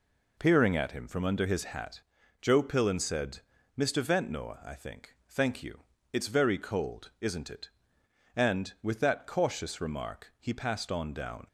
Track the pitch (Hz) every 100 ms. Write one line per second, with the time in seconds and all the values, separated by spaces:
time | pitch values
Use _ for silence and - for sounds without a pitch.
0 | _ _ _ _ 156 165 110 82 65 71
1 | 60 90 92 98 95 90 - 73 57 -
2 | _ _ _ _ - 131 143 135 107 90
3 | - 80 69 - _ _ _ - 139 147
4 | 131 180 143 76 58 - - - - -
5 | - _ _ - 131 123 - - _ _
6 | _ 123 - 131 131 95 - 98 67 57
7 | - _ 110 87 69 - - _ _ _
8 | _ _ _ - 120 95 95 - 107 113
9 | 147 - - - 160 - 82 - 80 71
10 | 57 50 - _ - 117 127 107 - 90
11 | 78 71 62 58 -